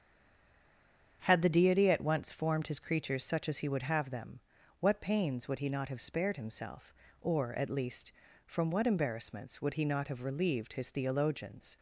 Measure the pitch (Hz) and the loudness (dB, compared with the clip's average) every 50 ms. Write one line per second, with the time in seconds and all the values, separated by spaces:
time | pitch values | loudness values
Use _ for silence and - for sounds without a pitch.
0 | _ _ _ _ _ - - _ - _ - _ _ - _ _ _ _ _ _ | _ _ _ _ _ -20 -20 _ -20 _ -20 _ _ -20 _ _ _ _ _ _
1 | - _ - - - - 185 170 165 180 156 170 180 185 185 190 202 190 165 - | -20 _ -20 -4 4 4 6 6 6 4 6 6 6 6 6 6 6 6 4 4
2 | - 151 156 151 - - - - 165 160 156 156 151 - 151 - - - 165 156 | 2 0 0 0 0 -6 -6 -2 0 0 0 0 0 -2 -4 -4 -2 -2 -2 -2
3 | - - 135 131 - - 165 156 - - 143 - - 143 139 135 127 135 160 156 | 0 -2 -2 0 0 0 0 0 0 -2 -2 -2 -2 -2 -2 -2 0 0 0 0
4 | 143 131 127 117 110 110 123 123 _ _ _ - - - _ _ - 196 208 - | 0 -2 -6 -8 -8 -10 -16 -18 _ _ _ -20 -20 -20 _ _ 2 2 2 2
5 | - 190 208 214 190 147 127 123 - - 139 131 143 139 139 139 135 131 135 117 | 0 0 0 2 2 0 0 -2 -2 -4 -4 -2 -2 -2 -2 -2 -4 -4 -2 -2
6 | - - - 165 180 202 196 - 110 110 - - 117 - 67 139 - - - - | -2 -2 0 -2 -2 -2 -2 -4 -6 -6 -4 -4 -6 -6 -8 -12 -14 -20 -20 -20
7 | - - - - - 170 170 151 127 117 120 - 139 - 139 139 127 123 - - | -20 -20 -20 -6 -2 0 2 2 0 0 -2 -2 -2 0 0 -2 -2 -2 0 -2
8 | - - - - - - - - _ - - - 165 160 165 202 226 247 214 170 | -2 -2 -2 -14 -20 -20 -20 -20 _ -6 -2 -2 0 0 0 0 2 2 2 2
9 | 151 123 113 113 - - - 104 107 - - - 143 143 139 156 151 147 143 143 | 0 0 0 -4 -6 -6 -6 -10 -8 -8 -6 -2 -2 -2 0 0 0 0 0 -2
10 | 139 - 139 120 123 135 135 147 185 180 143 117 110 - - - 127 - - 143 | -2 -4 -6 -4 -4 -4 -2 0 0 2 2 0 -2 -4 -4 -4 -4 -2 -2 -2
11 | 127 131 131 143 147 156 147 - 107 98 107 - - - - _ | -2 0 2 2 2 2 0 -2 -8 -10 -10 -8 -8 -8 -6 _